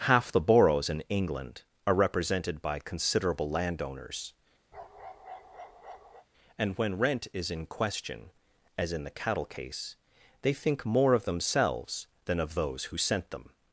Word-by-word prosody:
Half 125 -2 +6
the - - +4
boroughs 100 -11 +7
in 75 -1 -4
England 80 -11 -3 0.2
are - - +5
represented 90 -5 +1
by 75 -2 -3
considerable 75 +1 0
landowners, 80 -5 -4 2.3
and 100 -3 -1
when 105 -4 -1
rent 125 0 +1
is 90 -2 -4
in 80 -1 -7
question, - - -4 0.4
as 85 -2 -2
in 80 -3 -4
the 70 - -10
cattle - - -2
case, 65 - -8 0.5
they 135 - +3
think 145 0 -1
more 130 +3 +5
of 115 - +2
themselves 85 -2 0 0.2
than 90 -1 -1
of 80 0 -4
those 65 - -2
who - - -10
sent - - +1
them. - - -12
90 Hz, 140 wpm, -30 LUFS, 75-115 Hz, 2.3 s, boroughs